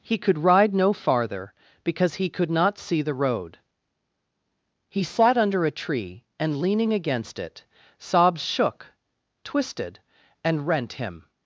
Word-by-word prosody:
He 225 - -1
could 190 -5 +1
ride 185 +5 +6
no 195 +1 +4
farther, 105 - -2 0.3
because 170 0 0
he 190 -1 -2
could 175 0 -2
not 175 +5 +2
see 170 -5 -2
the 150 0 -3
road. 125 -11 -3 1.3
He 195 -1 -2
sat 230 +8 +4
under 200 -6 +2
a 155 - +1
tree, 115 - -6 0.2
and, 155 -2 -1
leaning 215 +6 +1
against 140 - -3
it, - - -10 0.3
sobs 175 -2 +3
shook, - - -1 0.6
twisted, 285 -2 -4 0.4
and 160 -2 -1
rent 155 -9 -1
him. 95 -11 -9
165 Hz, 140 wpm, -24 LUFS, 135-195 Hz, 1.3 s, ride